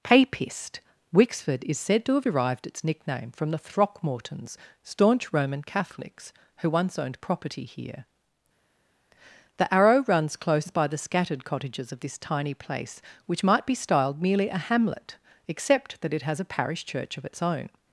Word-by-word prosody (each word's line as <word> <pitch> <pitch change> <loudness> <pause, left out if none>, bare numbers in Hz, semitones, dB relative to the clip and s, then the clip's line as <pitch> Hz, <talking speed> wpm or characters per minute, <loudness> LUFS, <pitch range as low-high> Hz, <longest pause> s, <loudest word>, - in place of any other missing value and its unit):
"Papist" 255 +2 +4 0.3
Wixford 160 - +4
is 155 -3 -2
said 215 - +2
to 265 - +2
have 285 - +2
derived 125 -2 0
its - - -10
nickname 150 -7 -4
from 155 +5 -4
the 160 - -2
Throckmortons, 165 -13 -2 0.2
staunch 220 +4 +3
Roman 140 -2 0
Catholics, 195 +5 -7 0.2
who 165 - 0
once 175 +2 0
owned 130 -4 -6
property - - -5
here. - - -13 1.5
The - - +1
Arrow 220 +8 +8
runs 160 - +2
close 155 +1 0
by 165 -5 +2
the 155 +1 -4
scattered 170 -6 -1
cottages 135 -3 -6
of 130 - -11
this 145 -2 -8
tiny 145 -2 -3
place, - - -9 0.2
which 175 +2 -3
might 200 +5 +5
be 260 -1 +1
styled 140 - +1
merely 195 +2 +2
a 190 - -3
hamlet, 230 +6 0 0.3
except 275 -2 +1
that 160 -2 -3
it 155 - -1
has 155 +5 -3
a 190 - -4
parish 165 -1 -3
church - - -6
of - - -10
its - - -12
own. 170 -3 -2
160 Hz, 165 wpm, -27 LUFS, 145-200 Hz, 1.5 s, Arrow